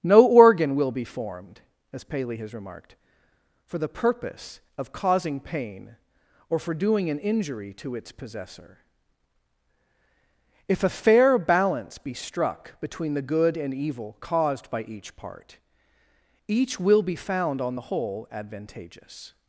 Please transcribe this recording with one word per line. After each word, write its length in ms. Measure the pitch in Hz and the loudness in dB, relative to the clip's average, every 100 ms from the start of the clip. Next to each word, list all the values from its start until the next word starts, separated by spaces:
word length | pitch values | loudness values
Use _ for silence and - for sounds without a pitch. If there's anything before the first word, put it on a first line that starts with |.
No 220 | 170 208 | 10 8
organ 500 | 247 240 233 180 147 | 10 10 10 8 0
will 160 | 139 135 | 2 0
be 120 | 123 | -2
formed, 580 | 120 - 107 90 95 - _ _ _ | -8 -8 -8 -10 -14 -20 _ _ _
as 100 | 135 | -16
Paley 340 | - 147 123 113 | -8 -6 -4 -6
has 160 | 107 | -8
remarked, 420 | 110 98 87 _ - _ _ _ _ _ _ _ | -10 -12 -16 _ -20 _ _ _ _ _ _ _
for 100 | 170 | -6
the 120 | 151 | -6
purpose 680 | - 233 240 104 - - - _ - | 0 -2 0 -8 -12 -18 -20 _ -12
of 160 | 135 | -12
causing 460 | - 190 185 175 139 | -4 0 0 -2 -8
pain 560 | - 160 113 98 101 113 _ _ _ _ _ | -8 -8 -8 -12 -18 -20 _ _ _ _ _
or 80 | 160 | -4
for 160 | 170 | -4
doing 360 | 160 202 214 175 | -2 0 0 0
an 100 | 147 | -2
injury 540 | 202 220 156 117 101 | -2 -2 -2 -8 -10
to 200 | 98 143 | -10 -8
its 160 | 120 - | -8 -10
possessor. 680 | - 120 110 90 - 87 92 _ _ _ _ _ _ _ _ _ _ _ _ _ _ _ _ _ _ - | -16 -12 -12 -12 -16 -20 -20 _ _ _ _ _ _ _ _ _ _ _ _ _ _ _ _ _ _ -4
If 160 | 190 | 0
a 60 | 190 | 0
fair 480 | - - 226 262 247 | 2 6 6 6 4
balance 600 | 165 175 196 135 101 - | 2 2 2 -2 -8 -12
be 160 | 143 | -12
struck 640 | 120 - - 143 - - - | -10 -10 -2 -2 -4 -16 -12
between 320 | 156 - 160 | -12 -6 -4
the 80 | 143 | -4
good 360 | 127 156 165 160 | -2 2 2 0
and 160 | 143 | -6
evil 440 | 135 151 123 107 - | -4 -6 -6 -12 -14
caused 500 | - 165 151 135 - | -4 0 0 -2 -6
by 140 | 117 | -8
each 320 | 110 107 - | -8 -14 -16
part, 420 | - 95 87 - - _ _ _ _ _ _ _ _ - | -16 -16 -16 -20 -20 _ _ _ _ _ _ _ _ -4
each 320 | 214 262 - | -2 -2 0
will 240 | 185 208 | 4 4
be 120 | 180 | 4
found 460 | 160 - 185 170 135 | -6 -4 -2 -2 -2
on 140 | 127 | -4
the 160 | 123 - | -6 -6
whole 380 | 180 113 101 117 | -6 -4 -8 -10
advantageous. 1000 | 110 104 107 107 - 85 - - - - _ | -12 -10 -14 -14 -16 -16 -20 -20 -20 -20 _